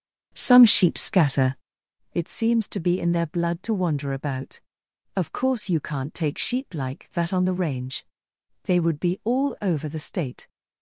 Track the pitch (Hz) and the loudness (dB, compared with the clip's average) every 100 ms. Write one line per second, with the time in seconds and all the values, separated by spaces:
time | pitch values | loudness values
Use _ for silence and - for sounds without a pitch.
0 | _ _ _ - - 247 233 - 180 - | _ _ _ -2 6 8 8 6 2 2
1 | - 185 147 - 131 131 _ _ _ _ | 0 2 2 2 0 0 _ _ _ _
2 | _ 175 165 - 226 233 - 196 175 185 | _ -6 -4 -2 0 0 -2 -2 0 0
3 | 175 170 165 175 170 170 - 202 180 143 | 0 0 0 -2 -2 -2 -4 -2 0 -2
4 | 139 135 143 131 - - _ _ _ _ | -2 -4 -4 -6 -8 -16 _ _ _ _
5 | _ - 170 - 262 247 - 165 - 143 | _ -6 -4 -2 -2 -2 -2 -2 -2 -6
6 | 131 - 156 - - 254 - 156 131 131 | -6 -4 -4 -4 -4 -4 -4 -6 -6 -8
7 | - - 165 185 185 180 165 127 127 - | -8 -4 -2 0 0 0 -2 -4 -6 -10
8 | _ _ _ _ _ _ - 180 165 151 | _ _ _ _ _ _ 0 2 2 0
9 | 175 185 220 254 277 - 202 156 147 151 | -2 -2 -2 0 -2 -2 -2 -2 -2 -6
10 | - 196 135 - - _ _ _ | -6 -4 -6 -8 -20 _ _ _